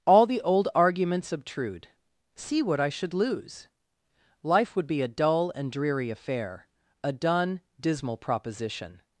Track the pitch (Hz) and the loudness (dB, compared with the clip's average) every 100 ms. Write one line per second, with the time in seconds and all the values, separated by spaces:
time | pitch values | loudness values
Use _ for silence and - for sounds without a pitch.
0 | - 196 233 254 - 190 202 - 180 180 | 8 8 8 2 2 2 2 4 4 2
1 | 175 180 - 156 - - 117 90 - _ | 0 0 -2 -8 -6 -6 -6 -6 -14 _
2 | _ _ _ - - 302 240 143 143 - | _ _ _ -18 -4 -2 0 0 -2 -2
3 | 180 180 247 185 - - - _ _ _ | -6 -2 -2 -2 -8 -20 -20 _ _ _
4 | _ _ _ _ 151 185 233 196 147 151 | _ _ _ _ 2 2 2 -4 -2 -2
5 | 127 117 151 165 175 - 139 135 147 139 | -2 2 2 2 0 -4 -8 -2 -2 -2
6 | 120 110 - 127 101 92 _ _ _ _ | -4 -6 -6 -4 -6 -10 _ _ _ _
7 | 143 131 165 175 180 185 _ _ 156 151 | -6 -2 0 0 0 -4 _ _ -4 -2
8 | 135 113 - 117 117 110 110 - 87 90 | -4 -6 -2 -4 -4 -8 -8 -8 -12 -16
9 | _ _ | _ _